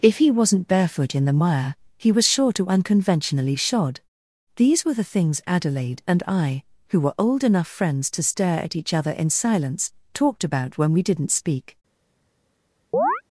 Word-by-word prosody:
If 220 -1 +6
he 305 -2 +5
wasn't 205 -6 +2
barefoot 165 -8 +1
in 140 0 0
the 140 - +1
mire 145 -4 +1 0.2
he 225 - +2
was 230 +1 +5
sure 265 -4 +4
to 195 -3 -1
unconventionally 180 -8 +1
shod. 150 - 0 0.6
These 290 +8 +4
were 310 - +1
the 220 -4 -2
things 165 -6 -1
Adelaide 140 -7 -3
and 180 0 +1
I, 145 -8 -2 0.2
who 185 -5 +1
were 145 0 0
old 255 +7 +1
enough 185 -9 +2
friends 145 -8 -2
to 170 - -3
stare 180 -1 +1
at 165 - -7
each 165 +2 -5
other 155 -1 -1
in 160 0 -2
silence, 170 - 0 0.2
talked 285 -9 0
about 130 -4 -4
when 155 +1 +2
we 180 - +3
didn't 170 -7 -2
speak. 145 -7 -2
175 Hz, 170 wpm, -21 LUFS, 145-205 Hz, 0.6 s, If